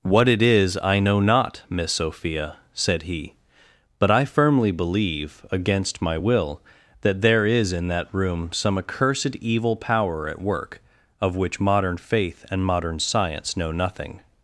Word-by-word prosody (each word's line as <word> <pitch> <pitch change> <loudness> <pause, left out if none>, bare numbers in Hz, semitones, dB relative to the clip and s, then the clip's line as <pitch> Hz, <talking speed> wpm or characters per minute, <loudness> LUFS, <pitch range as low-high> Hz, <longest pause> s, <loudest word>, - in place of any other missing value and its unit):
"What 105 +6 +5
it 115 -3 +5
is 105 -6 +5
I 95 +1 +3
know 100 0 +3
not, 115 +6 +3
Miss 85 -2 -2
Sophia," 80 -1 -3 0.2
said 80 -1 0
he, 80 -3 -8 0.6
"but 100 - +4
I 110 +5 +6
firmly 140 -6 +3
believe, 85 -4 -3
against 95 +1 -1
my 80 -3 -1
will, 95 -7 0 0.4
that 95 -2 +1
there 115 -2 +5
is 110 -4 +2
in 90 -1 -3
that 85 0 -4
room 90 -3 -3
some 100 +2 0
accursed 135 +8 -1
evil 115 0 -1
power 90 -9 -1
at - - -9
work, - - -5 0.4
of 95 -1 -1
which 95 0 -3
modern 100 -3 +2
faith 90 -3 -2
and 95 0 -2
modern 85 -3 -1
science 80 -1 -1
know 80 -1 -3
nothing." 90 +3 -5
95 Hz, 160 wpm, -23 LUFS, 85-110 Hz, 0.6 s, I